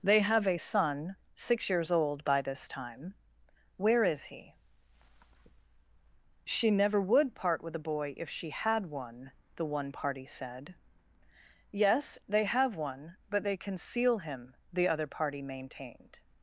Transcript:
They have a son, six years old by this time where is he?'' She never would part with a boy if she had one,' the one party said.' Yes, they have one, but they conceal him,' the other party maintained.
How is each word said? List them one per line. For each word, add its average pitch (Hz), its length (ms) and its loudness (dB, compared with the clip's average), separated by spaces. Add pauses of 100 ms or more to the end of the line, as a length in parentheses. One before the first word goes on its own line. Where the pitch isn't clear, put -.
They 208 180 6
have 208 260 2
a 180 100 2
son, 170 600 0 (180)
six - 340 0
years 170 220 2
old 147 320 2
by 139 180 2
this 139 280 -4
time 127 460 -8 (600)
where 220 300 2
is 160 180 0
he?'' - 320 -14 (1900)
She - 260 2
never 202 300 4
would 233 340 4
part 170 260 0
with 165 140 -8
a 156 80 -4
boy 151 320 -2
if - 140 -8
she - 220 -6
had 220 340 -2
one,' 131 480 -10 (240)
the 165 80 -2
one 143 260 -2
party 135 340 -4
said.' 131 480 -6 (1000)
Yes, 202 460 4 (120)
they 214 160 4
have 233 320 2
one, 147 400 -6 (120)
but 202 140 0
they 202 140 0
conceal 233 640 0
him,' 131 360 -8 (160)
the 180 160 2
other 156 200 0
party 143 340 -4
maintained. 131 800 -12 (220)